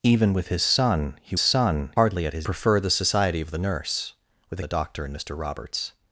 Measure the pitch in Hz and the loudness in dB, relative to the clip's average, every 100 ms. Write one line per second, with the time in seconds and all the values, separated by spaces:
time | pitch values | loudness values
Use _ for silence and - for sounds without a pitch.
0 | 123 117 107 95 - 87 - - 127 85 | 6 6 6 2 0 -2 0 2 2 2
1 | 73 - - 90 - 131 117 76 69 - | -2 -6 -6 -2 0 2 2 0 0 2
2 | 113 92 80 80 78 87 117 104 95 - | 2 2 -4 -4 -4 0 2 2 2 0
3 | 95 104 95 82 80 85 98 80 - - | 0 2 2 0 -4 -4 -2 -4 -6 -8
4 | - _ _ _ _ 87 76 85 76 - | -8 _ _ _ _ -10 -4 -4 -4 -6
5 | 71 71 - 73 76 - - - - _ | -8 -8 -8 -6 -6 -8 -8 -8 -10 _
6 | _ | _